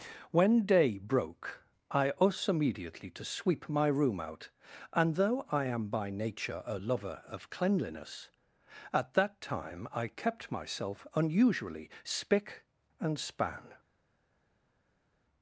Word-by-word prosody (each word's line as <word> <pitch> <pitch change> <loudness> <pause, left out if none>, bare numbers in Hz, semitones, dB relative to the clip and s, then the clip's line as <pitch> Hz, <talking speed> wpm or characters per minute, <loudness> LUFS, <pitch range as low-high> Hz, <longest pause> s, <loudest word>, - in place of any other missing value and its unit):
When 205 +6 +6
day 180 - +6
broke, 100 -4 -3 0.3
I 140 0 +3
us 190 +6 +3
immediately 115 - -1
to - - -11
sweep 175 -5 -1
my 150 -1 +2
room 140 - +2
out; 80 -1 -9 0.4
and 165 -1 +3
though 215 - +2
I 145 -2 +2
am 120 -4 -2
by 105 -2 -2
nature 105 +2 -4
a 105 - -4
lover 100 -1 -4
of - - -11
cleanliness, 185 +1 -2 0.6
at - - 0
that 200 +1 +2
time - - -7
I - - -3
kept 230 0 -4
myself 100 +1 -6
unusually 160 +11 +2 0.2
spick 205 +1 0 0.4
and 155 -3 -1
span. - - -4
150 Hz, 120 wpm, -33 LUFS, -, 0.6 s, When